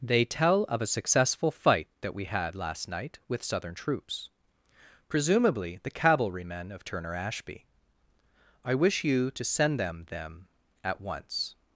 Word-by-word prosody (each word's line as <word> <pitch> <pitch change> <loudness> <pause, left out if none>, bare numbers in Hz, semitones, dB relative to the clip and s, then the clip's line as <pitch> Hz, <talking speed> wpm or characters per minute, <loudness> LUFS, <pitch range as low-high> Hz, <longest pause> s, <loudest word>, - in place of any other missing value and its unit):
They 120 -1 +5
tell 170 - +4
of 115 - -3
a 110 - -1
successful 130 +8 +4
fight - - +4
that - - -6
we 100 -1 -6
had 85 -1 -3
last 80 -4 -5
night - - -8
with - - -4
Southern 85 0 -4
troops, - - -5 0.8
presumably 155 - +3
the 135 - -7
cavalrymen 90 - +2
of 95 - -14
Turner 85 -2 -6
Ashby. 100 +5 -7 1.0
I 125 - +1
wish 180 +9 +4
you 130 -4 +2
to 130 - -7
send 150 +3 +3
them 85 -4 -4
them 85 +2 -11 0.4
at - - -3
once." - - -4
115 Hz, 150 wpm, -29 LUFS, -, 1.0 s, They